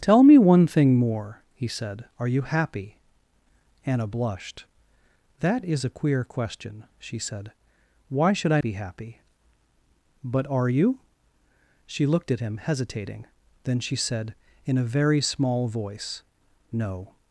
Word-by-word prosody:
"Tell 220 +5 +7
me 290 +1 +12
one 180 -5 +8
thing 140 -5 +4
more," 110 -3 -3
he 125 - -6
said; 110 0 -8
"are 120 - -4
you 130 +3 0
happy?" 125 -8 -4 0.9
Anna 125 -4 -2
blushed. 115 -3 -7 0.8
"That 210 +10 0
is 155 -7 -3
a 125 - -4
queer 140 -2 -1
question," 110 -2 -9
she 115 - -10
said. 105 -1 -8 0.6
"Why 160 +8 +2
should 175 -4 -1
I 150 -1 +4
be 115 -5 -4
happy?" 105 +3 -13 1.0
"But 135 +2 -3
are 130 -3 -1
you?" 205 - +2 0.9
She 150 - -2
looked 170 0 -1
at 120 -2 -1
him, 110 -2 -7
hesitating. 115 -7 -6 0.4
Then 125 -1 -2
she 135 +4 -4
said, 110 -3 -3 0.3
in 135 - 0
a 130 - +1
very 145 +5 +1
small 125 -2 0
voice, 105 -2 -8 0.5
"No." 100 -5 -7
125 Hz, 140 wpm, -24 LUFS, 110-150 Hz, 1.0 s, me